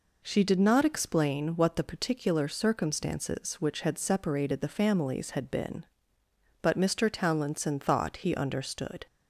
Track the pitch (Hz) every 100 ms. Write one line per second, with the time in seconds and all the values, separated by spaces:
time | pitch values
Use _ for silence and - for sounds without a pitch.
0 | _ _ - 208 196 185 202 247 302 -
1 | - 165 147 139 151 170 165 - 151 -
2 | - 247 196 160 147 - 220 220 160 -
3 | - 156 - - - - 151 - 160 -
4 | - 190 175 143 143 135 151 - 208 190
5 | 135 131 - 143 123 - - - - _
6 | _ _ _ _ _ _ 170 165 190 -
7 | 220 - 175 156 147 151 165 143 - 139
8 | 80 - 180 - 135 135 - - - 175
9 | - _